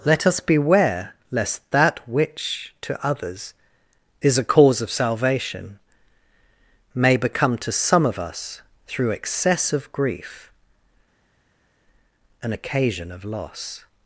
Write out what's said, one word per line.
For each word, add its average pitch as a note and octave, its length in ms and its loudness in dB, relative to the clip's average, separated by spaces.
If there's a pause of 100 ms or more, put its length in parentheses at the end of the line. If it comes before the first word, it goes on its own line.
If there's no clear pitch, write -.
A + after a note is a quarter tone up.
Let D3+ 220 2
us F3+ 140 4
beware D3 720 2 (160)
lest A2+ 400 -4
that D3+ 300 2 (100)
which - 720 -4
to - 240 -8
others G#2+ 480 -6 (680)
is C3+ 200 2
a B2+ 40 -2
cause C3+ 380 6
of A2 80 -6
salvation, A#2 880 -2 (1160)
may B2+ 240 4
become B2 420 0
to - 120 -6
some E3+ 340 2
of A2 140 -2
us, - 420 -12 (260)
through A#2+ 240 -2
excess - 600 -2
of C#3+ 200 -4
grief, - 600 -6 (1900)
an A#2 100 -4
occasion G#2 600 -2
of F2+ 140 -14
loss. - 600 -10 (200)